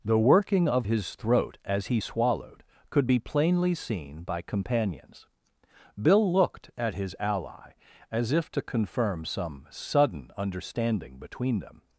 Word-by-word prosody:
The 110 +1 +3
working 185 - +5
of 125 -3 +1
his 105 -3 -1
throat 120 +2 +1
as 100 0 -2
he 120 - +1
swallowed 115 +1 -1 0.3
could 140 -3 +2
be 130 -1 +4
plainly 175 +7 +2
seen 80 - -7
by 85 -1 -4
companions. 105 - -3 0.7
Bill 195 - +6
looked 190 -1 +1
at 115 -4 -2
his 95 -2 -5
ally 105 -4 -4 0.4
as 115 +3 -1
if 165 -1 +1
to - - -1
confirm 105 -6 -2
some 80 -3 -5
sudden 95 - +1
understanding 100 - -3
between 125 - -3
them. - - -18
115 Hz, 140 wpm, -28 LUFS, 95-130 Hz, 0.7 s, Bill